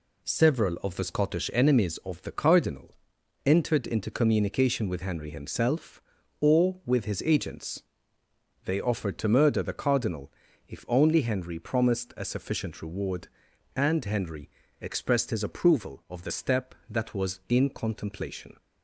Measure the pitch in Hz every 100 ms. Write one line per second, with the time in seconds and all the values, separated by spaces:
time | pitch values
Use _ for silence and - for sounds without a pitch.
0 | _ _ - - 156 123 98 87 98 92
1 | 92 - 98 90 - 120 143 135 90 -
2 | 95 90 - - 151 180 117 67 - _
3 | _ _ _ _ 135 165 - 151 - 113
4 | 107 - 113 110 101 - 131 - 101 90
5 | 95 85 76 78 71 - 120 160 - -
6 | _ _ _ _ 147 160 180 185 123 123
7 | 98 101 143 151 - - - - _ _
8 | _ _ _ _ _ _ - 98 123 117
9 | 104 85 104 120 151 107 90 - 147 139
10 | 110 76 69 _ _ _ _ - - 127
11 | 156 160 117 101 87 85 - 127 123 117
12 | - - 98 - - 107 90 - 80 90
13 | 98 90 - _ _ _ _ - 143 165
14 | 98 107 85 78 73 _ _ _ - -
15 | - 120 - 110 101 - 175 139 78 67
16 | _ 87 85 - - 131 - - - 110
17 | 110 101 95 - _ 123 139 - 113 107
18 | 104 - - - - - _ _